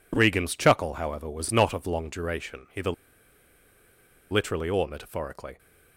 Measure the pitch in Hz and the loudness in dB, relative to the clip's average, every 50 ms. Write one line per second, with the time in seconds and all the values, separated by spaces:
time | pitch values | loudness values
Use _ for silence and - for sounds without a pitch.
0 | _ _ - 110 110 110 - 95 90 85 - - - 156 120 - 87 78 73 - | _ _ 2 4 4 6 6 2 -2 -2 -4 4 6 6 6 6 2 -6 -4 -4
1 | 82 76 73 78 80 78 76 80 80 - 113 113 107 - - 87 - 92 85 82 | -4 -4 -4 -6 -8 -8 -8 -6 -4 2 4 4 4 4 2 -6 -4 -2 -2 -2
2 | 82 76 - 90 85 85 85 78 - - - 67 67 _ _ 101 87 95 85 _ | -4 -6 -8 -6 -4 -4 -4 -4 -6 -10 -14 -16 -20 _ _ -4 -4 -4 -4 _
3 | _ _ _ _ _ _ _ _ _ _ _ _ _ _ _ _ _ _ _ _ | _ _ _ _ _ _ _ _ _ _ _ _ _ _ _ _ _ _ _ _
4 | _ _ _ _ _ _ 92 104 - - 101 80 80 85 98 98 85 - 73 73 | _ _ _ _ _ _ 0 0 0 0 -4 -2 -2 0 0 0 0 -2 -4 -12
5 | - - - 90 78 67 - - - 67 64 _ _ _ _ _ _ _ _ | -14 -8 -6 -6 -6 -6 -10 -12 -14 -14 -14 _ _ _ _ _ _ _ _